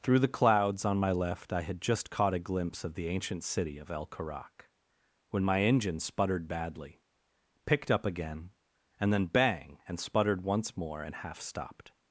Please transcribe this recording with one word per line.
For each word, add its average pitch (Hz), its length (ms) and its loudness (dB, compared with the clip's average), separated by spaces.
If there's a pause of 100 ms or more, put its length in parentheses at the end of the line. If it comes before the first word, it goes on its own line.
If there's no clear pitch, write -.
Through 131 180 6
the 127 80 6
clouds 104 560 4
on 101 140 2
my 98 140 2
left 90 420 -2
I 87 80 0
had 85 180 -6
just - 300 0
caught 98 240 2
a 90 60 0
glimpse 87 440 -4
of 85 120 -6
the 85 120 -4
ancient 90 360 -4
city 78 340 -4
of 76 140 -12
El 76 160 -4
Karak, - 640 -10 (580)
when 98 140 0
my 95 180 4
engine 104 380 2
sputtered 92 480 0
badly, 80 520 -8 (680)
picked 147 240 2
up 107 120 4
again, 85 460 -6 (500)
and 104 140 2
then 98 140 2
bang 85 500 0 (120)
and 87 100 -6
sputtered 101 460 0
once 104 320 0
more 78 260 -6
and 78 140 -10
half - 260 -10
stopped. - 520 -12 (180)